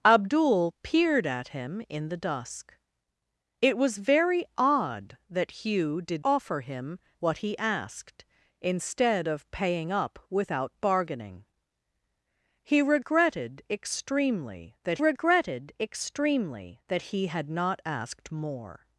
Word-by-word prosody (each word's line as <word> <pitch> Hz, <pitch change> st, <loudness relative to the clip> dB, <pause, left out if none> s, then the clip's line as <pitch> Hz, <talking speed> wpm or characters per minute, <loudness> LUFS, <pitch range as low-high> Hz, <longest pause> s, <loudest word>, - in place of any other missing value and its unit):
Abdul 220 Hz, -, +6 dB
peered 320 Hz, -6 st, +4 dB
at 125 Hz, 0 st, -4 dB
him 145 Hz, -, -8 dB
in 150 Hz, +1 st, -6 dB
the 180 Hz, -, -5 dB
dusk. 140 Hz, -7 st, -6 dB, 0.9 s
It 255 Hz, +2 st, +6 dB
was 265 Hz, -5 st, +2 dB
very 330 Hz, -, +4 dB
odd 245 Hz, -, +2 dB
that 180 Hz, 0 st, -2 dB
Hugh 180 Hz, -7 st, -1 dB
did 170 Hz, -3 st, -6 dB
offer 275 Hz, -, +1 dB
him 135 Hz, +7 st, -9 dB, 0.2 s
what 165 Hz, -2 st, 0 dB
he 210 Hz, 0 st, -4 dB
asked, 220 Hz, 0 st, -4 dB, 0.4 s
instead 180 Hz, +2 st, +1 dB
of 155 Hz, -2 st, -4 dB
paying 175 Hz, -2 st, -1 dB
up 200 Hz, -, -1 dB
without 185 Hz, -9 st, -1 dB
bargaining. 155 Hz, -, -1 dB, 1.2 s
He 290 Hz, 0 st, +5 dB
regretted 295 Hz, -, +2 dB
extremely 200 Hz, -, -2 dB
that 170 Hz, -2 st, -1 dB
regretted 315 Hz, -, +3 dB
extremely 215 Hz, -, -2 dB
that 180 Hz, -2 st, -1 dB
he 195 Hz, 0 st, -3 dB
had 160 Hz, -3 st, -4 dB
not 175 Hz, +3 st, -1 dB
asked 135 Hz, -2 st, -7 dB
more. 145 Hz, -8 st, -8 dB
180 Hz, 115 wpm, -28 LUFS, -, 1.2 s, Abdul